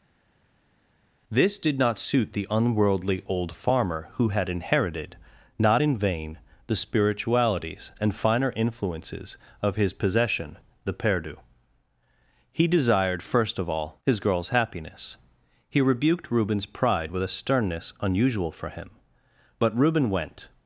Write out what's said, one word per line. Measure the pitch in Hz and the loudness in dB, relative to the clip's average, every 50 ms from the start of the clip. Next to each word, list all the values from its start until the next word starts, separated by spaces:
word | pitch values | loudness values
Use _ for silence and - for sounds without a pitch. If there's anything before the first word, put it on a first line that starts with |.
| _ _ _ _ _ _ _ _ _ _ _ _ _ _ _ _ _ _ _ _ _ _ _ _ _ _ | _ _ _ _ _ _ _ _ _ _ _ _ _ _ _ _ _ _ _ _ _ _ _ _ _ _
This | 107 117 160 202 196 - | 2 2 2 2 0 -2
did | - 156 143 131 | -2 -2 2 2
not | 131 120 110 - | 2 2 2 0
suit | - - - 139 110 - - | -2 2 2 2 2 2 -2
the | 104 95 - | -4 -2 0
unworldly | 107 110 117 120 117 104 104 101 98 95 90 95 95 92 - | 2 2 2 2 4 4 4 4 4 2 0 0 -2 -2 0
old | - 95 92 90 85 - | -2 -2 -2 -2 -4 -6
farmer, | - - 123 131 127 110 90 82 80 80 - | -2 0 0 2 2 0 0 -2 -6 -8 -10
who | - - 123 107 | -2 0 0 2
had | 98 107 92 90 | 2 0 -2 -2
inherited, | 90 87 85 - 151 147 110 87 80 80 76 - - - - - - - - _ _ - | -4 -6 -2 0 0 0 0 -2 -4 -8 -10 -10 -16 -20 -20 -20 -20 -20 -20 _ _ 2
not | 110 107 110 131 | 4 4 4 4
in | 151 151 135 | 2 0 0
vain, | 101 101 98 87 80 78 78 78 - - _ - - _ | 0 0 0 0 -2 -6 -10 -12 -14 -18 _ -20 -20 _
the | - 110 | -4 -2
spiritualities | - - - - 110 104 104 104 - - 113 117 123 120 113 98 85 82 80 80 - - - - - | -2 -2 -2 0 2 2 2 0 -2 -2 0 0 2 2 2 0 -2 -4 -8 -10 -10 -12 -14 -6 -2
and | 104 107 95 | -2 0 0
finer | - - 110 113 123 135 131 - | 2 2 2 2 2 0 -2 -2
influences | 110 113 117 117 - 104 92 82 80 - - - 85 87 - - - - - - - | -2 -2 -2 -2 -4 -4 -4 -4 -6 -8 -8 -10 -8 -10 -12 -14 -16 -20 -20 -8 -2
of | - 104 98 | -2 -2 0
his | 110 104 92 - | 2 0 0 0
possession, | - - 95 92 113 120 113 - - 85 76 80 - _ _ _ _ _ | 0 -2 0 2 2 0 0 -2 -6 -8 -12 -14 -18 _ _ _ _ _
the | 101 92 | -6 -6
Perdu. | - - 110 98 87 78 80 73 - - _ _ _ _ _ _ _ _ _ _ _ _ _ _ _ _ _ _ _ _ _ | -2 -2 0 0 0 -4 -8 -14 -14 -20 _ _ _ _ _ _ _ _ _ _ _ _ _ _ _ _ _ _ _ _ _
He | _ - 170 165 | _ 0 2 2
desired, | 170 170 131 120 110 95 95 95 90 85 | 4 2 4 4 4 4 2 0 -2 -4
first | - - - 120 110 107 - - | -4 0 0 0 0 0 -2 -6
of | 90 85 | -4 -2
all, | 80 80 76 76 - _ _ | -2 -4 -4 -6 -10 _ _
his | 139 120 98 | 0 0 2
girl's | - 107 92 87 87 - | 2 0 0 0 -2 0
happiness. | 123 123 117 - - 85 78 80 - - - - - _ _ _ _ _ _ _ _ _ _ _ | 0 0 0 0 -6 -12 -12 -12 -14 -12 -12 -12 -12 _ _ _ _ _ _ _ _ _ _ _
He | - 147 | 0 2
rebuked | 131 131 127 120 139 156 175 175 - - | 4 4 2 2 2 0 0 0 -2 -2
Reuben's | 120 117 107 101 107 101 - | 0 0 2 2 0 -2 -2
pride | - _ - - 120 104 85 82 78 | -6 _ 0 0 2 2 0 -2 -4
with | 87 92 | -4 -4
a | 95 92 | -2 -2
sternness | - - - - 139 127 110 95 82 85 - - - _ | -4 -6 -2 0 0 0 2 0 -4 -4 -8 -10 -10 _
unusual | - 98 92 95 120 135 117 104 87 80 | -2 0 2 2 2 0 0 -2 -4 -4
for | - - - 78 | -6 -8 -10 -10
him. | - 85 82 - - _ _ _ _ _ _ _ _ _ _ _ _ _ | -10 -12 -14 -14 -18 _ _ _ _ _ _ _ _ _ _ _ _ _
But | 117 110 104 | 0 2 4
Reuben | 120 139 160 160 160 135 110 | 4 2 4 4 2 2 2
went. | 98 90 78 71 - - - - _ _ _ | 0 -2 -2 -4 -10 -18 -20 -20 _ _ _